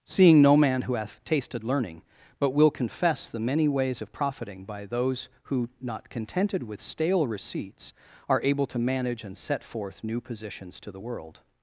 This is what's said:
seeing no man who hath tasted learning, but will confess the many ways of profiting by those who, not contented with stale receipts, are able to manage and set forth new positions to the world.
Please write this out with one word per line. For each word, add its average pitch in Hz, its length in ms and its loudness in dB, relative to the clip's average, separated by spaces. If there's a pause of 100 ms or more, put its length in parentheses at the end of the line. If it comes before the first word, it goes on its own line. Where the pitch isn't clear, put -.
seeing 165 360 8
no 143 160 8
man 131 260 2
who 117 120 -2
hath 107 280 -8
tasted 127 400 -4
learning, 113 380 -4 (380)
but 139 140 0
will 147 180 6
confess - 580 -2
the 117 100 -6
many 139 280 0
ways 135 340 -2
of 107 100 -10
profiting 104 540 -6
by 104 200 -10
those 123 440 -4 (140)
who, 123 260 -2 (100)
not 120 300 -8
contented 180 540 -2
with 107 180 -10
stale 165 460 0
receipts, - 680 -8 (340)
are 131 140 2
able 139 240 2
to 123 140 -4
manage 123 440 -2
and 95 140 -12
set - 260 -4
forth 101 400 -8
new 113 160 -4
positions 104 600 -10
to - 120 -12
the 95 80 -14
world. 95 440 -10 (220)